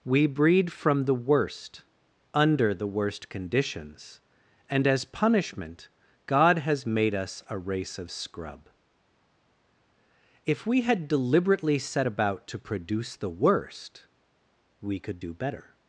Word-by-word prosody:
We 135 +4 +4
breed 160 +6 +4
from 145 -5 +1
the 135 - +3
worst, 135 +4 -1 0.5
under 150 -8 +4
the 100 +2 -5
worst 105 0 -4
conditions, 90 - -4 0.5
and 135 0 +2
as 135 -1 +3
punishment 195 - -1 0.4
God 165 +5 +6
has 150 -3 -1
made 110 -1 +1
us 95 -1 -5
a 105 - -5
race 95 +1 -6
of 90 -2 -10
scrub. - - -10 1.8
If 150 +5 -1
we 250 +3 +3
had 235 -10 0
deliberately 155 +3 +3
set 135 -1 -1
about 105 -4 -2
to - - -8
produce 105 +5 -6
the 100 - -6
worst, 85 - -1 0.8
we 100 -2 -5
could 90 - -10
do 85 -2 -9
better. 85 - -8
130 Hz, 130 wpm, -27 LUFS, 100-150 Hz, 1.8 s, God